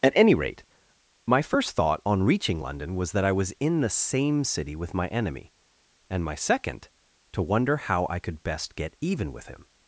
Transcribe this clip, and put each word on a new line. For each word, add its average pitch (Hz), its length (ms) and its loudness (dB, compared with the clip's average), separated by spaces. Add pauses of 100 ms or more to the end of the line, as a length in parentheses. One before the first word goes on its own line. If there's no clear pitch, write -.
At 135 120 6
any 214 180 8
rate, 71 300 0 (640)
my 127 140 4
first - 340 0
thought 78 300 2
on 101 180 2
reaching 101 360 2
London 71 380 -8
was 92 160 -2
that 95 140 2
I 98 80 4
was 92 260 0
in 160 220 0
the 117 80 2
same 143 560 0
City 73 300 -4
with 82 180 -6
my 90 160 0
enemy, 95 420 -4 (580)
and 90 140 -2
my 78 120 -4
second - 540 -4 (420)
to 98 120 -2
wonder 120 340 2
how 90 320 -2
I 87 100 -4
could 82 240 -8
best - 320 -6
get 80 260 -8
even 156 320 -2
with - 140 -14
him. - 220 -18 (200)